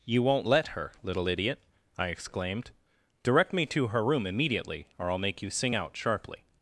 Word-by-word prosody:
"You 120 +1 +3
won't 135 +1 +3
let - - +5
her, - - -7
little 90 -1 -2
idiot!" 90 0 0 0.4
I - - -1
exclaimed. 95 +6 -5 0.5
"Direct 150 +11 +5
me 175 -4 +3
to 130 -4 0
her 115 0 +1
room 140 -6 +2
immediately, 120 +13 -1
or 90 0 -3
I'll 90 - -1
make 100 +1 -2
you 100 - -6
sing 125 0 +1
out 100 -7 -2
sharply." - - -3
115 Hz, 190 wpm, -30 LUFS, 95-130 Hz, 0.5 s, let